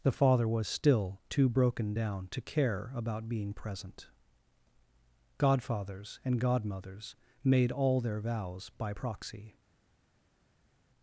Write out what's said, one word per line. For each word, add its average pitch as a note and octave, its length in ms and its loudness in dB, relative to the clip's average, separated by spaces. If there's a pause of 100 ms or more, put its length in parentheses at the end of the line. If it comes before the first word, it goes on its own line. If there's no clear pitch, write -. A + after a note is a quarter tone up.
The C#3 80 4
father B2+ 360 4
was A2+ 200 0
still G#2 520 2 (100)
too C3+ 180 4
broken A#2+ 460 2
down G#2 400 -4
to - 80 -6
care A2+ 560 -2
about A2+ 320 -4
being G#2+ 240 -4
present; - 560 -10 (1300)
godfathers G#2 880 -2
and B2 160 0
godmothers G#2+ 760 -4 (280)
made C3 280 6
all C3 280 2
their G#2+ 200 -2
vows G2+ 500 -6
by G#2 240 -6
proxy. G#2+ 640 -8 (1500)